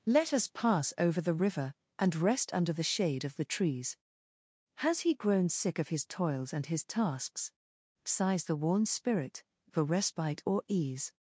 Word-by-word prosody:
"Let 300 +7 +4
us 255 -6 +3
pass 215 - +1
over 175 0 +2
the 175 0 +1
river, 160 -6 0 0.3
and 185 -4 +3
rest 205 +11 +2
Under 175 -2 +1
the 165 +1 -2
shade 160 -6 +1
of 145 -1 -6
the 155 - -3
trees." 135 -7 -1 0.8
Has 325 +2 +1
he 335 -1 +4
grown 200 - +3
sick 170 +1 0
of 160 -4 -2
his 155 -4 -1
toils 145 -8 -3
and 145 -3 -3
his 160 0 -2
tasks? 175 - -2 0.5
Sighs 190 -4 +1
the 165 - 0
worn 175 +8 +2
spirit 205 - -1 0.3
for 160 - +1
respite 165 -2 0
or 200 0 +1
ease? 150 -8 -2
170 Hz, 170 wpm, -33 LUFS, 150-200 Hz, 0.8 s, Let